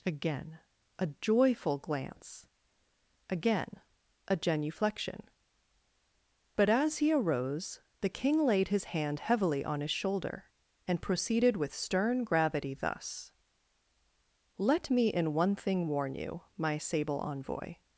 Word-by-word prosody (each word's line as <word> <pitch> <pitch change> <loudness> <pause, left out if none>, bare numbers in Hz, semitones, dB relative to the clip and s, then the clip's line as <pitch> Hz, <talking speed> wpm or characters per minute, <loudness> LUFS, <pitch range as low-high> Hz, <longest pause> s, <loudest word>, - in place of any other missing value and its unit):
Again 160 -1 -3 0.4
a 185 - -1
joyful 225 - +4
glance 140 -1 -7 0.8
again 190 +3 +1 0.6
a 195 - +3
genuflection 170 +6 -2 1.3
but, 205 -1 +6
as 290 +8 +3
he 305 +1 +4
arose, 155 - 0 0.2
the 195 - +1
King 290 +10 +2
laid 195 -6 +4
his 200 -1 +1
hand 150 -3 -3
heavily 180 -8 +1
on 150 -1 -3
his 150 +1 -3
shoulder, 195 +4 -2 0.4
and 180 -2 0
proceeded 230 +6 +3
with 145 -6 -3
stern 230 +7 +1
gravity 155 - +1
thus: 135 - -6 1.2
"Let 280 - +2
me 245 -4 +4
in 165 -6 0
one 180 +5 +3
thing 185 -4 -1
warn 140 -2 -1
you, 170 - -7
my 155 -2 0
sable 150 -2 -1
envoy. 150 +4 -6
180 Hz, 120 wpm, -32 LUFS, 150-215 Hz, 1.3 s, but